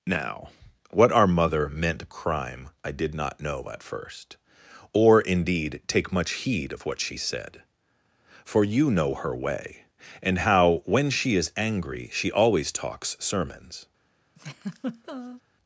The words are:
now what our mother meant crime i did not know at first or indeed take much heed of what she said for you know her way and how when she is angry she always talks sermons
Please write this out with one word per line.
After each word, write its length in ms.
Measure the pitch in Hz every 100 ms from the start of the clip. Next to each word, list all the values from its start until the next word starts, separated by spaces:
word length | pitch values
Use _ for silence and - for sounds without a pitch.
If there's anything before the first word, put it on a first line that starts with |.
| -
now 420 | 85 60 50 - - - _ _
what 220 | 92 117
our 160 | 117 98
mother 420 | 87 82 76 73
meant 400 | 71 82 80 -
crime 640 | - 85 78 62 64 64 _
i 60 | -
did 240 | 69 80
not 260 | 78 73 -
know 260 | 73 69 55
at 80 | 55
first 560 | - 53 - - - - _ _ - - -
or 260 | 107 113 110
indeed 640 | 95 90 82 87 76 - -
take 260 | 107 -
much 200 | 92 82
heed 400 | - 135 101 67
of 120 | 64
what 160 | - -
she 160 | - -
said 460 | - 58 - - _ _ _ _ _ _ _ -
for 180 | - 110
you 280 | 104 117 151
know 240 | 92 71
her 200 | 65 71
way 520 | 62 67 62 - - _ _ - -
and 180 | - 90
how 440 | 95 95 87 82
when 240 | - 117 143
she 280 | 127 135 95
is 160 | 82 -
angry 540 | 110 104 71 64 58
she 180 | - 95
always 400 | 98 117 90 71
talks 460 | - 64 - - -
sermons 680 | - 101 71 - - - - _ _ _ _ _ 151 - 196 - 254 233 - 269 247 247 _ _